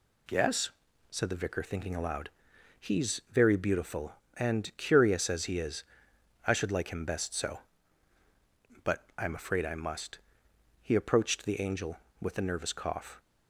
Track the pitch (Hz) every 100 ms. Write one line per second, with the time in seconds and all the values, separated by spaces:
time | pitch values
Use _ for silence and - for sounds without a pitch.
0 | _ _ - 90 110 - - _ _ _
1 | _ - 98 90 87 - - 95 92 87
2 | 85 71 71 _ _ - - _ - 190
3 | 123 - _ - 117 101 98 92 85 80
4 | 73 - _ - 120 113 104 - - 151
5 | 117 90 - 85 - 87 78 - - -
6 | _ _ _ _ - 117 101 95 85 85
7 | 80 82 - - - - _ _ _ _
8 | _ _ _ _ _ _ _ - - 82
9 | _ - 87 78 - 92 78 80 80 76
10 | - - _ _ _ _ _ _ - 110
11 | - 120 110 - - 101 98 95 82 82
12 | _ _ 90 - 95 87 85 - - -
13 | - - _ _